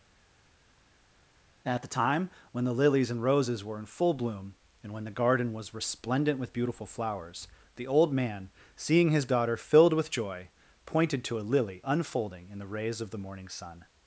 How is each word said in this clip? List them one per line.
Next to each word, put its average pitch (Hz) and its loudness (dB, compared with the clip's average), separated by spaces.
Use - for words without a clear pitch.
At 127 -2
the 123 -14
time 143 0
when 123 -4
the 123 0
lilies 135 4
and 120 -4
roses 120 2
were 107 -8
in 107 -10
full 175 0
bloom 104 -6
and 104 -12
when 107 -8
the 110 -8
garden 120 2
was 110 -10
resplendent 131 -2
with 127 -8
beautiful 120 -4
flowers, 98 -8
the 123 -8
old 147 4
man, 107 -2
seeing 165 4
his 147 2
daughter 120 2
filled 160 8
with 160 0
joy, 95 -6
pointed 156 0
to 113 -4
a 104 -6
lily 107 0
unfolding 110 -2
in 101 -10
the 101 -10
rays 107 -4
of 104 -6
the 110 -8
morning 95 -10
sun. 87 -14